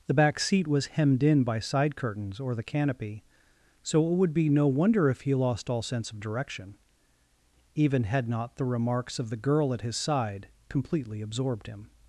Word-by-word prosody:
The 150 - +2
back 150 +1 +5
seat 195 -3 +2
was 145 -2 +1
hemmed 140 -4 +3
in 145 -2 +6
by 115 -2 -2
side 140 +5 0
curtains 105 -6 -6
or 130 -3 -4
the 115 - -6
canopy, 125 -6 -3 0.6
so 155 -1 +3
it 170 - +1
would 185 -3 +3
be 160 -1 +2
no 145 0 +5
wonder 160 - +4
if 130 - -3
he 140 - 0
lost 125 -4 0
all 120 -2 -1
sense 115 0 -5
of 110 - -14
direction, 110 -3 -7 1.0
even 140 -4 +3
had 115 +4 -1
not 115 +1 -5
the 140 - -2
remarks 120 0 -2
of 125 -5 -4
the 125 - -5
girl 140 +3 +2
at 115 - -6
his 115 0 -5
side 110 -9 -2 0.2
completely 130 -6 -3
absorbed 115 +1 -4
him. 105 -2 -14
130 Hz, 195 wpm, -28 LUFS, 115-145 Hz, 1.0 s, in